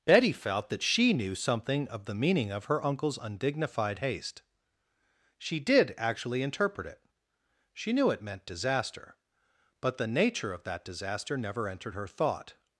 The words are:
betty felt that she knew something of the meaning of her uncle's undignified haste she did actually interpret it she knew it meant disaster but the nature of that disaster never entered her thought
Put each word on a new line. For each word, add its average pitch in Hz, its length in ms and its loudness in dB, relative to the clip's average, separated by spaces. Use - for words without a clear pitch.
betty 208 260 8
felt 104 380 -2
that 104 140 -4
she 240 300 4
knew 98 220 0
something 135 520 0
of 107 180 -8
the 104 100 -4
meaning 127 360 2
of 101 140 -6
her 147 200 0
uncle's 143 360 -2
undignified 113 800 -2
haste 117 440 -6
she 160 220 -4
did 139 360 4
actually 117 460 -2
interpret 143 440 -2
it - 160 -14
she - 200 -6
knew 262 180 4
it 107 120 -2
meant 101 240 -8
disaster 117 720 -4
but 127 160 0
the 113 100 -2
nature 117 460 0
of 87 100 -12
that 87 200 -6
disaster 98 520 -6
never 107 320 -4
entered 95 260 -8
her 98 140 -6
thought - 460 -2